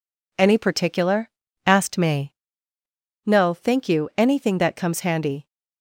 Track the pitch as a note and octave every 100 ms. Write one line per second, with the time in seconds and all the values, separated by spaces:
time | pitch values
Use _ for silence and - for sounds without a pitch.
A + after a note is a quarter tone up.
0 | _ _ _ - F#3+ A3 G3 - E3+ -
1 | F3 G#3 A3+ _ _ _ - G3 - -
2 | E3 D3 C#3+ _ _ _ _ _ _ _
3 | _ _ - G#3 F3 E3+ - B3+ - D#3
4 | D3+ - A#3+ C#4 A3 F#3 E3+ - F3 E3+
5 | F#3 E3 D3+ C#3 _ _ _ _